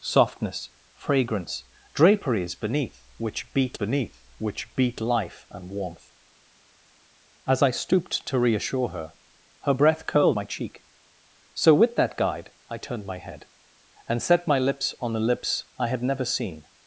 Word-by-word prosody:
Softness, - - +1 0.2
fragrance, 115 - -1 0.3
draperies 130 - +4
beneath 105 - -3
which 115 +1 -5
beat 130 -2 0
beneath 115 +4 -3
which 110 +1 -5
beat 125 -3 +1
life 115 -5 -2
and 90 0 -12
warmth. 95 -4 -8 1.4
As 130 +1 +3
I 135 -3 +6
stooped 180 +8 0
to 130 - -1
reassure 120 +2 +1
her, 80 -3 -9 0.5
her 140 - +2
breath 155 +4 +4
curled 145 -4 +4
my 100 -2 -2
cheek. 100 - -8 0.7
So 160 - +7
with 230 +8 +5
that - - +2
guide - - -2 0.2
I - - -6
turned 120 -6 -7
my 95 -1 -7
head, - - -14 0.6
and 115 0 -1
set 175 0 +3
my 145 -2 +5
lips 135 +1 0
on 120 -2 -2
the 110 - -2
lips 120 +2 0
I 120 -2 0
had 125 0 -2
never 130 +1 0
seen. 100 - -3
120 Hz, 150 wpm, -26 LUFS, 105-140 Hz, 1.4 s, So